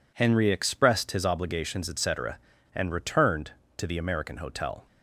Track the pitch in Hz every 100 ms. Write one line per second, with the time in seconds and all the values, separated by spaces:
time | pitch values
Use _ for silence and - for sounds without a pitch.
0 | _ - 120 113 107 95 - - 131 110
1 | - 98 92 87 90 85 78 95 87 -
2 | 92 76 57 - _ _ _ - 92 82
3 | - - 135 78 76 - _ - 82 85
4 | 87 82 - 71 76 - 69 - _ _